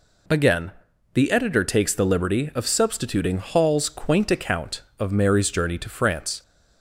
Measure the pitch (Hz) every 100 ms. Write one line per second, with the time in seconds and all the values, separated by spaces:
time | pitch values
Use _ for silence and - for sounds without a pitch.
0 | _ _ _ 156 139 85 85 - _ _
1 | _ 123 139 226 240 127 90 113 98 -
2 | 95 92 90 107 143 123 - - 220 -
3 | 117 101 92 92 - 170 160 151 147 -
4 | - 170 208 180 - 87 76 - _ _
5 | 101 101 101 101 98 - 85 87 110 -
6 | 120 82 - - _ _ _ _